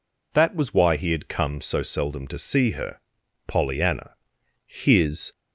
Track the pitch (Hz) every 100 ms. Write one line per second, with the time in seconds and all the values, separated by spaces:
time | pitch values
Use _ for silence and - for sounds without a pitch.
0 | _ _ _ - 165 170 135 95 87 78
1 | 85 80 - - 73 71 - 78 69 -
2 | 73 71 65 - - 139 123 73 50 -
3 | _ _ _ _ - 90 69 67 87 65
4 | - _ _ _ _ _ _ - - 104
5 | 76 76 - _ _